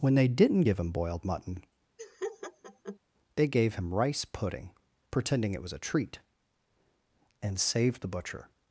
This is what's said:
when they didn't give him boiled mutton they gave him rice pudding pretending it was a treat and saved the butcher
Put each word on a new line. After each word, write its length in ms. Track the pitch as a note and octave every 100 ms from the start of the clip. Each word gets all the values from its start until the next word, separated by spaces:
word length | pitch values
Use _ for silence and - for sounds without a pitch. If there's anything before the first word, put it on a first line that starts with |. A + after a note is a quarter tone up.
when 140 | C3+
they 120 | C3+ C3
didn't 360 | B2 A3 G3
give 180 | C#3 F#2
him 140 | E2+
boiled 320 | E2+ E2+ E2+
mutton 400 | F#2+ D#2+ - F2+ - _ _ _ A4 _ G#4+ A4 F4+ _ - _ - G3+ _ _ _ -
they 120 | D3+
gave 280 | C3 A2+ -
him 180 | F2
rice 300 | F#2+ C3 D3
pudding 480 | - - G2 - F#2 _ _ _ _
pretending 420 | C3 - C3+ G#2+
it 80 | E2+
was 120 | F2
a 60 | D#2+
treat 420 | - D#3+ A#2 - _ _ _ _ _ _ _ _ _ _ _ _
and 160 | G#2 F#2
saved 420 | - A#2 B2 A#2+
the 60 | G2
butcher 420 | F2+ - - - _ _